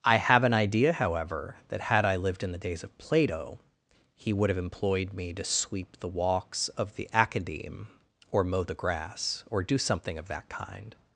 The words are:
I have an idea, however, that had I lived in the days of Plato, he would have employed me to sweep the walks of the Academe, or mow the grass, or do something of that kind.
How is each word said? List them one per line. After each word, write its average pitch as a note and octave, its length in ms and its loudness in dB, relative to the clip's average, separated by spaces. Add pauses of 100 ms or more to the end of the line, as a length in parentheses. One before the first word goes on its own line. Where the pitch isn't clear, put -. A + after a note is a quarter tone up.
I A2+ 120 8
have B2 280 8
an A#2+ 100 4
idea, A2 400 4
however, E2 640 -4 (100)
that G#2 140 -6
had G#2+ 240 4
I F#2+ 100 2
lived F#2 260 -2
in F#2+ 100 -4
the F2 60 -6
days E2+ 260 -6
of - 140 -16
Plato, E2+ 600 0 (560)
he - 180 -2
would G2+ 160 2
have F#2+ 80 0
employed F#2+ 560 -2
me F2+ 200 -8
to G2 100 -8
sweep - 560 -4
the - 80 -8
walks F#2 640 -2
of G#2 260 -6
the - 180 -8
Academe, G#2 760 0 (440)
or G2+ 120 4
mow F2+ 200 0
the E2+ 100 -6
grass, - 760 -6
or G2+ 100 0
do C3+ 160 0
something F#2 400 -2
of D#2+ 100 -10
that D#2 220 -8
kind. G2+ 460 -12 (200)